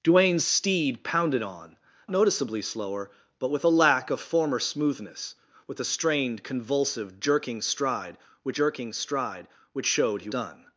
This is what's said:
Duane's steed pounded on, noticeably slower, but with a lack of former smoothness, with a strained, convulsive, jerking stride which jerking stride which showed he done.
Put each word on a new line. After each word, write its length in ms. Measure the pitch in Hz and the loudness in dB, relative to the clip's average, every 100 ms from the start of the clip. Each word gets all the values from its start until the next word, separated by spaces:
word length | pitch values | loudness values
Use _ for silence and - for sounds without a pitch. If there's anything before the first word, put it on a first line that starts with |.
Duane's 400 | 160 180 185 170 | 6 6 6 2
steed 600 | - - 196 185 143 120 | 0 0 0 0 0 -2
pounded 400 | - 165 170 131 | -2 0 0 0
on, 320 | 104 87 82 - _ _ - | -2 -10 -16 -20 _ _ -4
noticeably 500 | 185 214 - 123 110 | 2 2 2 -2 -4
slower, 500 | - 113 101 98 98 _ _ _ | -4 -6 -4 -6 -8 _ _ _
but 120 | 131 | -4
with 120 | 143 | 2
a 60 | 170 | 4
lack 420 | 165 160 131 - | 6 6 4 0
of 80 | 143 | -6
former 400 | - 165 151 123 | 0 0 2 0
smoothness, 760 | - 143 147 131 98 - - - _ _ - | -2 -2 -2 -2 -10 -12 -14 -14 _ _ -12
with 120 | 135 | -8
a 60 | |
strained, 580 | 123 - 165 147 131 110 | -4 0 0 0 -2 -4
convulsive, 760 | - 131 113 139 139 - 101 95 | -6 -6 0 0 0 -2 -8 -4
jerking 420 | 139 147 143 113 | 0 2 0 -6
stride 560 | - - 139 117 90 - _ _ | -4 -2 0 -2 -6 -14 _ _
which 140 | 135 | -6
jerking 420 | 127 147 147 117 | 0 0 0 -8
stride 560 | - - 139 120 92 87 _ _ | -8 -4 -2 -2 -6 -14 _ _
which 140 | 135 - | -4 -2
showed 360 | - 123 104 | 2 2 0
he 80 | 101 | -4
done. 340 | 127 95 78 - | -6 -6 -10 -20